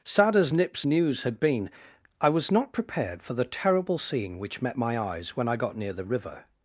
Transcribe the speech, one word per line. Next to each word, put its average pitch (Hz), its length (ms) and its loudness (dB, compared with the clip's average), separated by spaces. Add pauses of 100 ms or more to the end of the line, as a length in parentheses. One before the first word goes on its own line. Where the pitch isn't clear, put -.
Sad 208 320 4
as 160 180 4
Nip's 165 340 0
news 151 400 2
had 117 160 -2
been, 123 300 2 (500)
I 151 100 4
was 156 220 0
not 240 220 2
prepared 107 480 -4
for - 120 -10
the 120 120 0
terrible 185 520 0
scene 101 420 -4
which 101 240 -8
met 123 140 -2
my 117 220 0
eyes 90 380 -6
when 120 120 0
I 117 80 0
got 117 200 -4
near 101 180 -6
the 92 100 -8
river. 95 420 -6 (200)